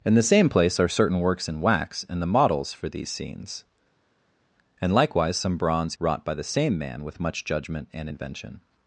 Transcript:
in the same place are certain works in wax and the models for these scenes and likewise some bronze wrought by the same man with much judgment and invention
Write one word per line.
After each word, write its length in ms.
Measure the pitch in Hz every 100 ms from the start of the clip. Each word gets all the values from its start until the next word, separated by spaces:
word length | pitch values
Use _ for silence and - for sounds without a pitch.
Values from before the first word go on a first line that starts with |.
in 120 | 107
the 80 | 113
same 260 | 110 202 165
place 300 | 95 87 -
are 80 | 90
certain 320 | - 104 90
works 280 | 87 90 -
in 140 | 78
wax 440 | 92 92 - - -
and 120 | 87
the 120 | 87
models 400 | 117 135 76 71
for 160 | - 80
these 220 | - 69
scenes 540 | - 76 - 95 - _ _ _ _ _ _ _ _ _ _ _ _
and 120 | 90
likewise 440 | 104 151 90 80 87
some 200 | 95 85
bronze 380 | 82 82 82 -
wrought 260 | 82 71
by 80 | -
the 100 | 76
same 360 | 76 139 151 87
man 240 | 69 62
with 180 | 76 -
much 240 | 85 -
judgment 440 | - 78 71 78 78
and 160 | 80 78
invention 540 | 76 67 - - - _ _